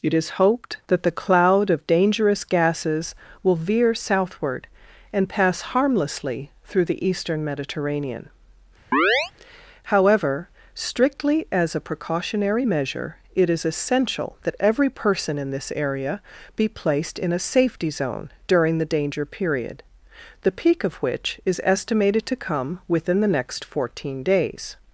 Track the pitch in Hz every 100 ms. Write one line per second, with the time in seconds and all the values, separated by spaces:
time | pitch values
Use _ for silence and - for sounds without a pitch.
0 | 160 160 160 - 190 240 - - - 180
1 | 175 - - 180 175 196 202 160 - 170
2 | 202 214 208 202 - 180 165 165 160 156
3 | 165 - - - 185 170 165 220 233 226
4 | - 196 185 - 147 127 - - - -
5 | - 208 190 - 185 180 - 254 277 233
6 | 143 - 143 120 143 - - 190 170 165
7 | 190 180 - 156 151 143 139 156 143 147
8 | 139 113 - _ - - _ _ - -
9 | 180 254 349 _ - - - - - 202
10 | 190 208 147 139 180 _ - - - -
11 | 269 - 285 311 - 185 170 151 - 156
12 | - 165 - 208 202 220 254 160 135 -
13 | 131 - _ - 175 165 160 - - 254
14 | 240 - - - - - 202 226 277 -
15 | 208 185 - 147 139 135 - - 143 135
16 | 135 202 - - - - 220 - 165 147
17 | 165 - 170 175 - 262 254 - 156 143
18 | 131 52 - - - 180 160 165 160 156
19 | 143 143 143 - 180 139 117 - - -
20 | - - - - 190 - 339 339 185 -
21 | 135 - - - - 175 - 190 - 220
22 | 202 214 - 254 - 147 131 180 - 170
23 | 165 190 208 147 - - - 151 123 -
24 | 143 135 139 190 123 - - - -